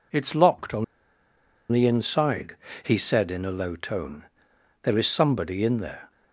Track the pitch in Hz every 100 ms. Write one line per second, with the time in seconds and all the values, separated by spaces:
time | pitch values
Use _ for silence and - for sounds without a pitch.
0 | _ 151 - 156 175 - - 110 110 _
1 | _ _ _ _ _ _ - 120 123 120
2 | - - 151 110 - - - - - 107
3 | - 120 90 90 95 92 90 82 - 101
4 | 73 73 - _ _ _ _ _ - 107
5 | 110 - 151 113 82 92 113 120 80 -
6 | - _ _